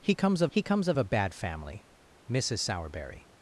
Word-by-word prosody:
He 200 - +4
comes 190 -1 +2
of 170 -4 +4
he 210 - +2
comes 200 -1 +1
of 175 - +2
a 135 - +4
bad 100 -4 0
family. 80 -3 -9 0.4
Missus 120 -2 0
Sowerberry! 85 -5 -5
130 Hz, 195 wpm, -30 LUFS, -, 0.4 s, He